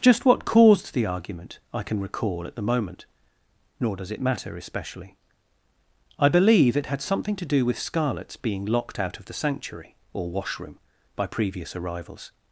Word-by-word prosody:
Just 250 -1 +7
what 250 - +6
caused 220 -4 +7
the 120 -4 +2
argument 90 -1 -7
I - - -4
can 105 - -3
recall 95 -3 -4
at - - -14
the 115 - -7
moment. 105 -5 -2 0.8
Nor 110 -6 -1
does 95 +2 -9
it 110 - -6
matter 130 -4 -2
especially. - - -9 1.0
I 145 - +5
believe 175 - +6
it 145 - 0
had 140 -1 -4
something 195 +6 -1
to 190 -3 -7
do 140 -5 +2
with 125 - 0
Scarlett's 155 -4 -3
being 100 -5 -4
locked 120 +3 -2
out - - -3
of - - -18
the - - -13
Sanctuary, - - -5 0.2
or 85 -1 -4
Washroom, 95 +2 -6 0.4
by - - -1
previous 95 -5 -4
arrivals. 85 -1 -8
120 Hz, 175 wpm, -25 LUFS, 95-150 Hz, 1.0 s, Just